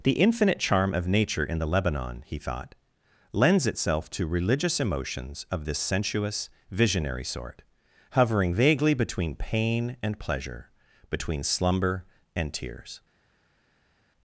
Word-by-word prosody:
The 135 Hz, +1 st, +3 dB
infinite 210 Hz, 0 st, +5 dB
charm 95 Hz, -1 st, +3 dB
of 90 Hz, +1 st, -1 dB
nature 100 Hz, -5 st, +2 dB
in 80 Hz, +2 st, -3 dB
the 80 Hz, -, -2 dB
Lebanon, 75 Hz, -9 st, -1 dB
he -, -, -8 dB
thought, 65 Hz, 0 st, -8 dB, 0.6 s
lends 180 Hz, -5 st, +5 dB
itself 80 Hz, -6 st, -1 dB
to 90 Hz, -, -2 dB
religious 110 Hz, -, +1 dB
emotions 70 Hz, +2 st, -4 dB
of 85 Hz, -5 st, -4 dB
this 75 Hz, -2 st, -2 dB
sensuous, 105 Hz, +1 st, -1 dB, 0.2 s
visionary 85 Hz, -, +1 dB
sort, 60 Hz, 0 st, -7 dB, 0.5 s
hovering 105 Hz, -8 st, +3 dB
vaguely 150 Hz, -, +5 dB
between 90 Hz, -, -2 dB
pain 115 Hz, +6 st, -1 dB
and 105 Hz, -1 st, -3 dB
pleasure, -, -, -6 dB, 0.4 s
between 75 Hz, -4 st, -4 dB
slumber 95 Hz, +1 st, +1 dB, 0.3 s
and 80 Hz, -5 st, -2 dB
tears. -, -, -9 dB
95 Hz, 125 wpm, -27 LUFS, 80-115 Hz, 0.6 s, infinite